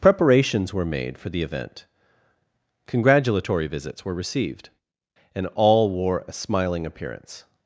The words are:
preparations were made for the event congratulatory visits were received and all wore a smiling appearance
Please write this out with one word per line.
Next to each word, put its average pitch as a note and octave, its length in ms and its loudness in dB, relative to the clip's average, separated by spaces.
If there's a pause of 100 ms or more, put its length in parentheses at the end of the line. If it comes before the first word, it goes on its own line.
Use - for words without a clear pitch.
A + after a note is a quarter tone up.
preparations C3+ 720 4
were F#2 120 -2
made C2+ 340 -6
for - 100 -10
the E2+ 140 -2
event D2+ 420 -8 (1000)
congratulatory A2+ 800 2
visits C#2+ 380 -10
were F#2 100 -6
received F2+ 540 -6 (680)
and F#2 200 -6
all A2 340 4
wore F#2 380 -2
a - 80 -16
smiling F#2 500 -2
appearance - 600 -12 (200)